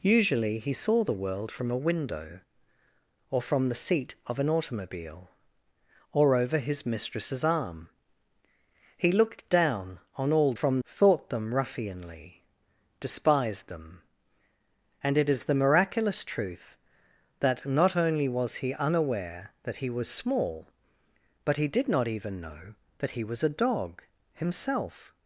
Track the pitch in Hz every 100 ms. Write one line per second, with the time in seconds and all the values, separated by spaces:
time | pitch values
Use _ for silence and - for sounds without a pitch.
0 | 190 226 202 123 110 110 139 131 - 233
1 | 202 98 95 95 110 - 123 123 151 170
2 | 131 78 78 90 _ _ _ _ _ _
3 | _ _ _ 131 - 139 131 120 - 170
4 | 123 - - 123 143 160 - 113 92 90
5 | 80 82 92 _ _ _ _ _ _ _
6 | _ 147 147 127 123 151 123 147 123 110
7 | - 113 - 127 156 165 104 82 80 _
8 | _ _ _ _ _ _ _ _ _ _
9 | 175 196 220 - _ 175 160 107 92 90
10 | _ - 139 156 147 117 143 131 - -
11 | 202 170 - 117 110 127 131 - 104 90
12 | 87 82 80 - _ _ _ _ _ _
13 | - - 160 147 120 98 - 85 80 90
14 | _ _ _ _ _ _ _ _ _ _
15 | 139 143 147 131 - 139 135 156 196 -
16 | 220 - - - 98 87 - - _ _
17 | _ _ _ _ 135 123 139 135 185 180
18 | 165 156 139 123 123 - 127 139 147 170
19 | 147 110 87 87 95 _ - - 131 120
20 | 117 - 240 262 98 80 - _ _ _
21 | _ _ _ _ - 147 147 220 277 160
22 | 117 110 104 95 82 78 90 110 _ _
23 | 135 120 110 117 156 147 247 190 87 87
24 | _ _ _ - 175 - - 262 95 -
25 | - _